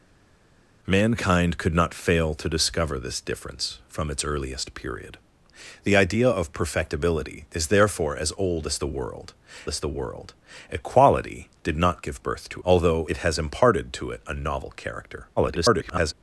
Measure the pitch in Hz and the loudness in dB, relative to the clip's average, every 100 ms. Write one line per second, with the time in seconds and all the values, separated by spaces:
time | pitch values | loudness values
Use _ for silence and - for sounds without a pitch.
0 | _ _ _ _ _ _ _ _ - 95 | _ _ _ _ _ _ _ _ 0 4
1 | 110 117 95 87 87 80 - 82 82 - | 4 2 4 4 4 0 0 2 2 0
2 | - 85 80 78 90 80 - - 80 67 | 0 2 2 -2 -4 0 0 0 -2 -4
3 | 62 - - - - 65 - - _ - | -6 -8 -8 -8 -10 -10 -10 -10 _ -6
4 | 76 73 76 73 67 64 - - 65 53 | -6 -4 -4 -4 -6 -8 -10 -10 -10 -10
5 | - - _ _ _ - - - - 101 | -14 -20 _ _ _ -20 -20 -6 2 4
6 | 95 110 127 98 85 - 87 - 82 76 | 4 4 4 2 -2 -4 -2 -2 -4 0
7 | 85 80 - - - 85 80 101 107 - | 0 0 -4 -12 -10 -6 2 4 4 2
8 | 76 69 78 - 95 82 73 - 71 67 | -4 -2 -6 -2 -2 -2 -4 -4 -4 -4
9 | 57 50 - _ _ - - - 73 73 | -8 -10 -18 _ _ -12 -8 -6 -4 -4
10 | 60 50 - _ _ - - - - 127 | -6 -8 -16 _ _ -20 -10 -10 4 8
11 | 135 71 57 60 - _ 87 78 90 85 | 8 6 -2 -12 -18 _ -4 2 2 2
12 | - 73 67 - - - 90 90 85 80 | -8 -6 -6 -8 -10 -6 4 4 4 2
13 | 80 - 87 80 78 - 123 82 62 - | -2 -2 -2 -2 -4 4 4 4 -4 -10
14 | 62 58 - 71 73 69 - - - - | -8 -10 -8 -6 -4 -4 -8 -12 -12 -12
15 | - - - - 67 76 101 98 - - | -14 -18 -6 0 0 2 4 2 0 -2
16 | 78 - | -2 -2